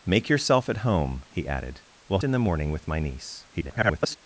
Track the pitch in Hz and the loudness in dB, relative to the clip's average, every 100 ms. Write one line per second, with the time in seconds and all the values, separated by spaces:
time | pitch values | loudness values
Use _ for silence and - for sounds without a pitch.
0 | - 101 - 147 - 131 131 117 123 92 | 4 2 4 0 4 2 2 -2 2 2
1 | 67 65 - - - 67 64 - - - | 2 -4 -6 -6 -4 -6 -6 -12 -20 -20
2 | - 95 143 127 110 80 76 78 - 80 | -2 0 2 2 2 2 0 -2 -2 -2
3 | 76 65 - - - - - - - - | -2 -6 -12 -16 -10 -8 -6 0 0 0
4 | - - | -4 -4